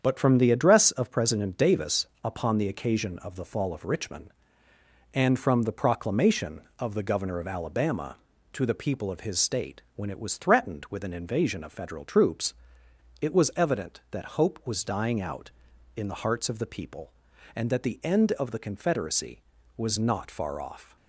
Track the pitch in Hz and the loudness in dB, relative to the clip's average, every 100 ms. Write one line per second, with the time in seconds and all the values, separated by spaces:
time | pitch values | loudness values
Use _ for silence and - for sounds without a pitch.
0 | 131 131 135 131 123 120 160 214 - - | 0 4 6 6 6 6 8 8 8 2
1 | 123 - 117 110 98 92 156 180 151 - | -2 0 2 2 -2 2 2 4 0 -4
2 | - _ 117 - 120 107 101 98 120 110 | -4 _ -8 -2 0 2 0 -2 0 0
3 | 98 87 98 92 87 110 95 82 85 160 | -2 -8 -12 -12 -6 -4 -4 -4 -4 -4
4 | - 76 - _ _ _ _ _ _ _ | -4 -12 -16 _ _ _ _ _ _ _
5 | _ 139 131 127 - 123 110 - 127 113 | _ 0 2 2 2 2 0 0 0 0
6 | 110 101 196 - 82 76 - - 117 104 | 0 2 4 2 -4 -10 -20 -8 -6 -4
7 | 98 101 95 87 87 92 80 95 156 104 | -2 -2 -2 -6 -6 -6 -4 -2 -2 -2
8 | 71 - _ _ _ - 123 110 - 135 | -6 -14 _ _ _ -4 -2 0 -2 -2
9 | 98 87 110 87 - 127 69 - _ - | -4 -6 -6 -2 -2 -2 -4 -12 _ -8
10 | 104 - 107 - - 240 - 73 - 98 | -6 -6 -8 -4 4 4 4 -12 -8 -8
11 | 95 87 87 135 143 90 78 - - 78 | -6 -8 -4 0 0 -2 -10 -10 -10 -10
12 | 73 - 139 80 - - - - _ _ | 2 4 4 2 -8 -8 -20 -20 _ _
13 | _ - 156 180 151 - 165 107 87 - | _ -6 0 2 2 2 0 0 -4 -14
14 | _ 101 - - 156 - - 107 - 101 | _ -10 -6 0 0 0 -6 -6 -4 -2
15 | 113 117 90 69 - _ - - - - | 0 -2 -4 -8 -14 _ -20 -20 -14 -8
16 | 104 92 113 117 - 110 113 - 76 76 | -8 -4 -2 -2 -2 -6 -6 -6 -10 -12
17 | - _ _ _ - - 117 123 123 107 | -14 _ _ _ -12 -6 -2 0 -2 -4
18 | 165 202 220 202 127 113 - 95 175 143 | 0 2 4 2 -2 -4 -6 -4 -2 -2
19 | 80 - 62 - _ _ _ - 113 107 | -2 -4 -6 -16 _ _ _ -6 -4 0
20 | 113 98 - - 76 71 69 - - _ | 0 0 -4 -6 -4 -4 -8 -12 -20 _